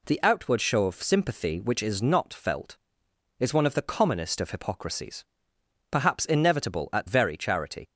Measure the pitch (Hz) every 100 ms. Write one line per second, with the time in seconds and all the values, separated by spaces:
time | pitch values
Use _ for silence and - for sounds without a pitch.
0 | - 147 202 202 - 120 - 113 95 -
1 | - 202 196 - 85 82 113 123 107 98
2 | 120 175 - - - 71 - - _ _
3 | _ _ _ _ 127 151 147 147 - -
4 | 202 92 80 - 85 - - 98 - -
5 | 55 - _ _ _ _ _ _ _ 143
6 | 165 - - 147 165 151 110 85 73 104
7 | - 123 104 78 - 92 - - -